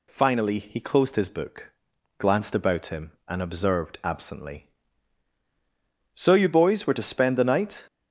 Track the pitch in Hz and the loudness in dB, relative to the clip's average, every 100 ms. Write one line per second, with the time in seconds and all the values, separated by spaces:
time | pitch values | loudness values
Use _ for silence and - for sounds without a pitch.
0 | _ - 135 123 107 104 - 117 - 143 | _ 0 0 2 -2 -4 -6 -10 0 2
1 | 135 - 92 - 67 - - _ _ _ | 2 -2 -4 -6 -12 -14 -20 _ _ _
2 | _ _ 101 104 104 107 95 85 - 80 | _ _ 0 2 0 0 0 -2 -4 -10
3 | 80 _ - 92 90 85 98 90 78 - | -12 _ -10 -6 -4 -2 0 0 -4 -8
4 | 90 80 - 69 71 71 _ _ _ _ | -6 -4 -6 -8 -12 -14 _ _ _ _
5 | _ _ _ _ _ _ _ _ _ _ | _ _ _ _ _ _ _ _ _ _
6 | _ - - 190 185 160 175 208 - 127 | _ -2 4 4 4 4 4 2 -2 0
7 | - - 127 127 123 143 208 - - _ | -2 2 2 2 2 2 -2 -8 -12 _
8 | _ | _